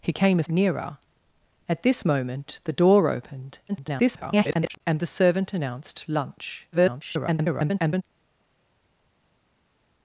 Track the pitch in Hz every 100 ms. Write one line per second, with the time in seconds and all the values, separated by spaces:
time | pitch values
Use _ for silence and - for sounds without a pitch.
0 | - - 196 180 156 165 196 139 - 143
1 | _ _ _ _ _ _ - 165 247 254
2 | 170 139 127 131 139 - - 143 180 202
3 | 156 123 - 135 135 - - 202 139 135
4 | 247 - - 208 - - 165 - - 156
5 | 170 - 185 175 196 185 135 123 - -
6 | - 151 131 - - - - 165 180 131
7 | - 151 127 160 156 127 147 196 156 185
8 | - _ _ _ _ _ _ _ _ _
9 | _ _ _ _ _ _ _ _ _ _